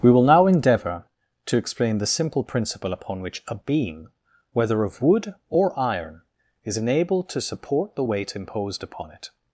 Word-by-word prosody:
We 120 - +9
will 125 0 +7
now 160 +7 +8
endeavour 115 - +3 0.4
to - - +1
explain 110 -3 -1
the 105 - -2
simple 145 +2 +1
principle 110 -5 -4
upon 95 +1 -8
which 90 -1 -9
a 115 - -6
beam, 100 - -3 0.4
whether 115 -2 +1
of 105 - -6
wood 205 - +3
or 180 0 +1
iron, 85 -10 -3 0.4
is 105 - -4
enabled 170 - 0
to - - -4
support 170 +9 -3
the 135 - -2
weight 105 -5 -2
imposed 100 0 -6
upon - - -12
it. - - -15
120 Hz, 170 wpm, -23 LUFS, 100-155 Hz, 0.4 s, We